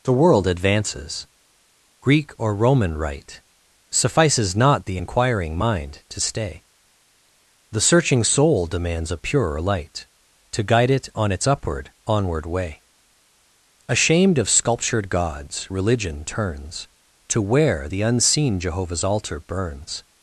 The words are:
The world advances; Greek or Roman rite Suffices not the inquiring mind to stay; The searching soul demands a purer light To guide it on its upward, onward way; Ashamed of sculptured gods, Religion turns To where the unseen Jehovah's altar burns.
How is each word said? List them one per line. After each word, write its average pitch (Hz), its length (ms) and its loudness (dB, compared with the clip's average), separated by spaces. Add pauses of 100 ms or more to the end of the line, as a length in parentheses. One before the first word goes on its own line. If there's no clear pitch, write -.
The 127 200 4
world 117 240 6
advances; 90 800 -2 (720)
Greek 147 400 2
or 110 160 -2
Roman 110 420 2
rite 73 440 -8 (500)
Suffices 123 640 2
not 120 300 4
the 95 120 -6
inquiring 95 640 -2
mind 90 520 -4
to - 100 -12
stay; - 420 -8 (1080)
The 110 80 -2
searching 147 420 4
soul 135 440 2
demands 85 440 -4
a 87 60 -4
purer 85 440 -2
light 95 460 -4 (460)
To 113 100 -4
guide 117 260 4
it 135 280 0
on 104 160 0
its - 160 -2
upward, 73 420 -4 (160)
onward 90 400 0
way; 85 360 -6 (1040)
Ashamed 165 500 4
of 104 100 0
sculptured 117 600 0
gods, 78 600 -4
Religion 95 560 -2
turns 78 640 -8 (380)
To 120 120 0
where 107 480 2
the 95 160 -4
unseen 120 560 2
Jehovah's 87 460 -4
altar 101 340 -4
burns. 82 640 -8 (200)